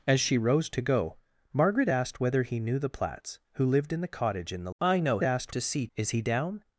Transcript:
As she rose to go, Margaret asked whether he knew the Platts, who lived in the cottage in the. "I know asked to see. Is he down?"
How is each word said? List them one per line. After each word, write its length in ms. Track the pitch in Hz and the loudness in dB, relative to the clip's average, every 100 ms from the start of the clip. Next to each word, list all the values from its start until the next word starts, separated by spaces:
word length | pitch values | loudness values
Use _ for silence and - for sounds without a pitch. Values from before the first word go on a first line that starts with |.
| - | 4
As 120 | 135 | 2
she 180 | - 127 | 4 2
rose 320 | 113 147 160 | 4 2 2
to 100 | - | -4
go, 360 | 127 127 80 - _ _ _ | 0 0 0 -8 _ _ _
Margaret 360 | 135 175 214 233 | 2 2 4 2
asked 300 | 127 127 - | 2 -2 -2
whether 240 | 123 131 | 0 2
he 160 | 120 117 | 0 -2
knew 200 | 113 135 | -2 -2
the 100 | 139 | -2
Platts, 500 | - 87 64 - - _ | -4 -6 -6 -14 -18 _
who 120 | - | -2
lived 280 | 131 139 147 | 2 2 0
in 80 | 165 | -6
the 60 | 175 | -6
cottage 440 | - 117 98 87 | -2 -2 -2 -6
in 100 | 92 | -8
the. 80 | 90 92 | -8 -2
"I 180 | 180 185 | 0 2
know 200 | 151 104 | 2 2
asked 300 | 131 127 - | 2 0 -4
to 120 | 123 | -6
see. 240 | - 147 117 - | -4 -4 -4 -4
Is 140 | 107 | -2
he 120 | 117 | -2
down?" 420 | 113 117 160 208 _ | 0 -2 -2 -8 _